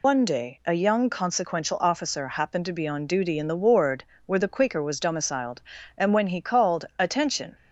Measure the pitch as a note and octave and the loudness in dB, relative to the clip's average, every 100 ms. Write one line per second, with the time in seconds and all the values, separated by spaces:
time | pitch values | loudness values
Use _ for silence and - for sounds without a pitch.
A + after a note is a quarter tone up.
0 | C4+ C4+ A3+ C3+ B2 - - E3+ G3 A3+ | 4 4 2 0 -4 -6 -2 2 2 2
1 | B3 - F3+ - F3+ E3+ D#3 F3+ F3 E3+ | 0 0 -2 -2 -4 -4 -4 0 0 0
2 | D#3+ D3+ C3 - D3+ F3+ F3 E3+ D3+ D3 | -4 -6 -6 -4 -2 -2 -4 -4 -4 -4
3 | D3 F#3 F3+ D3+ D3+ E3+ G#3+ A3+ D3 C3 | -2 0 0 -2 -2 0 4 4 4 -2
4 | - _ - F#3+ G3+ - - D#3+ D3 C#3+ | -8 _ -2 0 0 0 0 0 -4 -2
5 | E3+ D#3+ - C3+ A#2+ B2 - - - - | -2 -2 -4 -4 -6 -10 -18 -20 -20 -2
6 | G3 G#3+ G3 F3 - B3 G3+ E3+ - - | 2 2 2 -4 2 4 4 2 -4 -2
7 | F3+ B3+ D4 - D#3+ - _ | -2 0 0 -2 -8 -16 _